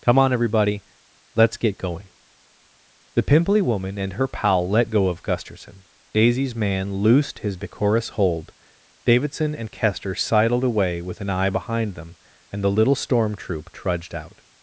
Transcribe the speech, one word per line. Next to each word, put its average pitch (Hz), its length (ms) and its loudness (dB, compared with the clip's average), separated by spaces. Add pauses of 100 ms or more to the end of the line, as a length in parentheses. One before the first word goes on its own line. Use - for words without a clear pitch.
Come 123 160 4
on, 131 160 4
everybody, 107 500 0 (520)
let's 113 220 4
get 104 200 -2
going." 87 320 -6 (1040)
The 120 80 2
pimply 170 400 2
woman 101 380 -2
and 98 140 -4
her 131 140 -2
pal 90 400 0
let 104 220 2
go 101 200 2
of 85 120 -4
Gusterson, 92 640 -8 (280)
Daisy's 120 440 2
man 98 360 -2
loosed 110 480 2
his 101 160 -4
decorous 104 540 -2
hold, 85 440 -2 (520)
Davidson 143 480 0
and 117 220 -8
Kester 98 420 -2
sidled 117 480 2
away 98 380 0
with 90 180 -8
an 98 100 -6
eye 95 200 0
behind 107 460 -4
them 85 200 -14 (360)
and 104 120 -4
the 101 80 2
little 110 240 2
storm 113 400 0
troop 80 380 -10
trudged 87 420 -6
out. 80 260 -12 (220)